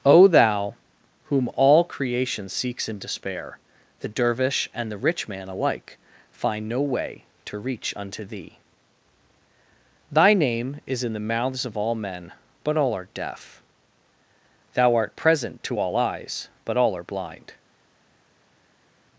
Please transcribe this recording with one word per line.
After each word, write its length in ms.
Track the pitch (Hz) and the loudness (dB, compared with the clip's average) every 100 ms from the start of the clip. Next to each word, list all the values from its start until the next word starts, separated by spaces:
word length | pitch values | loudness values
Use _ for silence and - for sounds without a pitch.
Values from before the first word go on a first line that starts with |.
O 220 | 135 165 190 | 8 8 10
Thou 480 | 160 113 104 101 - _ _ _ _ | 8 6 2 -4 -8 _ _ _ _
whom 240 | - 139 123 | -2 0 0
all 280 | - 135 156 | 2 6 6
creation 680 | 175 - 131 120 127 - 95 | 4 -4 -2 -2 -2 -4 -8
seeks 400 | - 127 123 - | -6 -6 -6 -8
in 80 | 104 | -8
despair, 600 | 95 - 98 92 71 - _ _ _ _ | -8 -8 -6 -8 -10 -14 _ _ _ _
the 80 | 110 | -8
dervish 600 | 110 120 120 131 139 - | 0 0 2 0 0 -6
and 180 | 131 113 | -6 -6
the 60 | 104 | -2
rich 300 | 135 - - | -2 -2 -8
man 200 | 95 95 | -8 -8
alike 500 | 95 135 101 - - _ - _ | -4 -2 -2 -10 -20 _ -20 _
find 320 | _ 120 107 107 | _ -2 -2 -4
no 140 | 120 | -2
way 420 | 143 113 73 53 _ _ | -2 -2 -4 -10 _ _
to 120 | - 104 | -12 -8
reach 360 | 117 120 - - | -6 -6 -8 -8
unto 280 | 101 92 | -8 -8
Thee. 360 | 101 107 87 - _ _ _ _ _ _ _ _ _ _ _ _ _ _ _ | -10 -10 -12 -18 _ _ _ _ _ _ _ _ _ _ _ _ _ _ _
Thy 220 | 151 190 | 4 6
name 440 | 208 139 117 123 143 - | 6 2 0 -4 -8 -6
is 160 | 127 | -4
in 100 | 120 | -2
the 60 | 110 | -4
mouths 460 | 107 117 127 131 127 | -2 -2 -2 -4 -6
of 120 | 107 | -4
all 160 | 107 | -2
men, 380 | 113 101 90 87 - _ _ | -2 -6 -8 -12 -18 _ _
but 140 | - 156 | -2 0
all 180 | 135 98 | 0 -2
are 140 | 92 | -8
deaf. 460 | - 78 - - - _ _ _ _ _ _ _ _ _ _ _ | -8 -8 -8 -18 -20 _ _ _ _ _ _ _ _ _ _ _
Thou 220 | - 123 117 | 2 4 4
art 200 | 107 - | 0 0
present 460 | 160 160 117 - | 2 2 -2 -8
to 160 | - 117 | -6 -2
all 200 | 92 104 | 0 0
eyes, 520 | 117 87 87 - - _ | -2 -4 -10 -12 -12 _
but 120 | - 113 | -4 0
all 180 | 120 | 0
are 80 | 90 | 0
blind. 500 | 87 95 87 78 - - _ _ _ _ _ _ _ _ _ _ _ _ _ _ _ | -6 -6 -6 -12 -20 -20 _ _ _ _ _ _ _ _ _ _ _ _ _ _ _